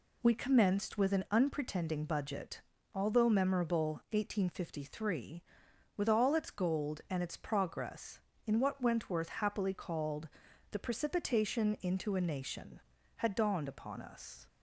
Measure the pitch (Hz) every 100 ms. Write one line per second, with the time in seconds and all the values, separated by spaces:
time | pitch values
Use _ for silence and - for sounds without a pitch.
0 | _ _ 233 233 254 254 190 196 - -
1 | 190 196 - 220 277 - 254 185 165 151
2 | 151 151 143 139 - - _ _ _ 190
3 | 208 220 240 208 185 185 160 170 156 156
4 | _ 214 208 - 185 - 170 - 143 -
5 | 214 160 95 170 _ - - _ _ -
6 | 208 220 254 311 - - 175 160 147 151
7 | - 180 175 - - 208 180 - 127 -
8 | - - _ _ - 220 269 - 240 233
9 | - 170 165 - 208 208 190 196 - 165
10 | 156 151 156 - - - - 196 - 226
11 | 294 349 - 226 214 - 208 214 180 185
12 | 214 190 175 143 131 - - - _ _
13 | _ - 226 196 214 185 143 - 107 98
14 | - - - - - _